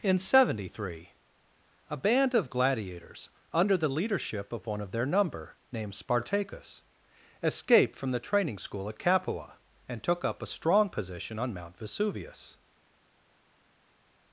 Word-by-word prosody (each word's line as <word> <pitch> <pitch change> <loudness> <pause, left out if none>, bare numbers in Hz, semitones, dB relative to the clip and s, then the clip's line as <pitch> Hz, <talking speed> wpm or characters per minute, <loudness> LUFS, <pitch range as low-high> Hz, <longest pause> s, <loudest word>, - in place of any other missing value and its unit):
In 190 -2 +4
seventy 190 - +4
three 90 -5 -8 0.8
a 150 - -5
band 255 - +3
of 205 - +2
gladiators, 115 -10 -2 0.2
under 190 +4 +4
the 155 -3 0
leadership 140 - -2
of 115 -2 -7
one 105 -2 -4
of 100 -2 -8
their 115 +3 -1
number, 150 - -1
named 110 -3 -6
SPARTACUS 125 - -2 0.6
escaped 240 - +5
from 135 - -4
the 125 -1 0
training 190 - 0
school 100 +1 -6
at 110 - -10
Capua 185 +1 0 0.3
and 120 -3 -6
took 175 0 0
up - - -2
a - - -6
strong 200 +5 +3
position 95 - -6
on 125 +1 -2
Mount 90 -1 -11
Vesuvius. 210 - -4
130 Hz, 140 wpm, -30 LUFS, -, 0.8 s, escaped